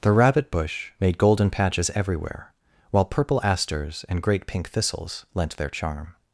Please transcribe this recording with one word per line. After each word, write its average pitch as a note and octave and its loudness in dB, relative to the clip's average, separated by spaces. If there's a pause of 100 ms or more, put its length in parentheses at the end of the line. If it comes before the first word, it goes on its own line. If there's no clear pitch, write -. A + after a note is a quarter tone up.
The G#2 4
rabbit C3 4
bush - -4 (100)
made F#2 2
golden G#2 4
patches F2+ 0
everywhere, F#2 -6 (360)
while G2 4
purple C#3+ 0
asters D#2+ -4
and F2+ -2
great G2+ 0
pink - -6
thistles - -6
lent E2 -4
their C#2+ -4
charm. D2+ -8 (200)